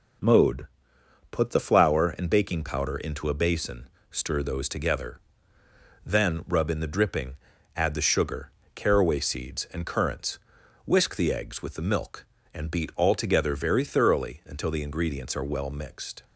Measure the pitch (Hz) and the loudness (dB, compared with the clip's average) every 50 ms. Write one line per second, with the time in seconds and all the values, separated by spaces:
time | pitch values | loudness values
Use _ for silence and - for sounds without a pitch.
0 | _ _ _ _ - 117 117 101 76 65 60 - - - _ _ _ _ _ _ | _ _ _ _ 4 8 8 8 8 6 2 -4 -10 -14 _ _ _ _ _ _
1 | _ _ _ _ _ _ - - 117 120 - - - - 113 95 85 78 76 78 | _ _ _ _ _ _ -2 -2 -2 0 0 -2 2 6 6 8 8 8 6 4
2 | 85 87 80 - 92 82 104 104 101 - 90 82 73 - - 67 69 69 71 - | 2 2 0 -2 -2 2 2 2 2 0 -4 -4 -4 -4 -4 -2 -2 -2 -4 -6
3 | - 76 76 - - 76 71 73 85 87 87 80 - - 60 58 60 - _ _ | -6 -6 -6 -4 -2 -2 0 2 2 0 2 0 -4 -8 -10 -12 -14 -18 _ _
4 | _ _ - - - - 78 73 71 69 67 67 64 - - 78 73 82 76 67 | _ _ -8 -8 -4 -2 -2 -2 -2 -2 -4 -4 -4 -6 -6 -2 0 0 0 -2
5 | 65 62 64 - _ _ _ _ _ _ _ _ _ _ _ - - - - _ | -4 -10 -12 -16 _ _ _ _ _ _ _ _ _ _ _ -20 -20 -20 -20 _
6 | - - 104 107 107 90 82 80 - - 87 82 78 78 80 78 80 76 76 95 | -6 0 2 2 2 2 0 -2 -4 0 0 0 2 0 -2 -2 -4 -4 0 0
7 | 107 101 - 71 65 64 65 - _ _ _ _ _ _ _ 80 80 80 73 78 | 0 0 0 -6 -6 -6 -12 -16 _ _ _ _ _ _ _ -4 -2 -2 -2 -2
8 | 73 - - - 82 71 69 67 - - _ _ _ _ _ - - 107 104 101 | 0 0 2 2 0 0 -2 -10 -10 -14 _ _ _ _ _ -4 2 4 4 6
9 | 95 82 76 69 - - - 64 62 67 67 67 - - - 85 85 - - 117 | 4 4 2 0 -2 -4 -6 -6 -8 -8 -8 -10 -10 -8 -6 -8 -6 -4 -2 0
10 | 92 71 55 - - - - - _ _ _ _ _ _ _ _ _ - - - | 0 0 -2 -4 -8 -10 -10 -10 _ _ _ _ _ _ _ _ _ 2 2 2
11 | - - - - 87 78 65 58 57 55 - - - 67 - - 82 98 110 73 | 2 0 -2 -2 0 0 0 -2 -6 -10 -12 -8 -10 -8 -6 -4 -2 0 0 -2
12 | 55 - - - - _ _ _ _ _ - 80 78 78 85 85 80 73 - - | -2 -6 -14 -20 -20 _ _ _ _ _ -10 -8 -6 -2 -2 -2 -4 -4 0 2
13 | 87 95 107 - - 95 92 82 76 76 71 69 82 80 92 123 143 - - 143 | 2 2 2 2 2 2 2 2 2 0 -2 0 0 0 0 0 0 0 0 2
14 | 120 104 82 71 64 58 62 - _ - 76 73 - 82 80 76 73 73 71 82 | 4 4 4 2 0 -6 -10 -14 _ -14 -10 -6 -4 -4 -2 -2 -4 -4 -2 -2
15 | 85 80 71 67 64 64 - 69 67 71 73 67 69 69 69 73 76 67 - - | -2 -2 -2 -4 -6 -6 -6 -4 -4 -4 -4 -4 -4 -4 -6 -6 -8 -10 -10 -14
16 | - - - - - _ _ | -14 -12 -14 -16 -20 _ _